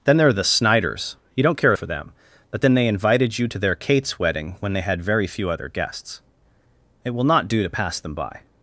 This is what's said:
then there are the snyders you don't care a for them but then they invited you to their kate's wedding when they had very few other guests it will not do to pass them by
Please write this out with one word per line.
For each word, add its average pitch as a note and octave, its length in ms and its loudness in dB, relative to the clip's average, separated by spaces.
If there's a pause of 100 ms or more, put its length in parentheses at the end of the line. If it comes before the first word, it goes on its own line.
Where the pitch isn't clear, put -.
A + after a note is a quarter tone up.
then C#3+ 120 6
there D#3 120 6
are G2 120 2
the - 20 -2
snyders G#2+ 720 0 (200)
you C3 80 2
don't D#3 160 2
care A#2+ 140 6
a F#2+ 40 2
for - 120 -2
them D#2+ 280 -10 (400)
but A2 80 -6
then C3 140 4
they B2 120 2
invited A2 540 0
you A#2+ 80 0
to G#2 100 -8
their F#2+ 160 0
kate's - 420 -2
wedding D#2+ 440 -2
when G2+ 120 -4
they F#2+ 100 -2
had F2+ 200 -2
very G#2 240 0
few F#2 240 -4
other D2 180 -6
guests - 520 -10 (840)
it B2 60 -6
will A#2+ 140 -4
not C#3 240 2
do G#2+ 160 2
to E2+ 60 -4
pass F2+ 280 -6
them D#2 160 -10
by D2+ 240 -8 (240)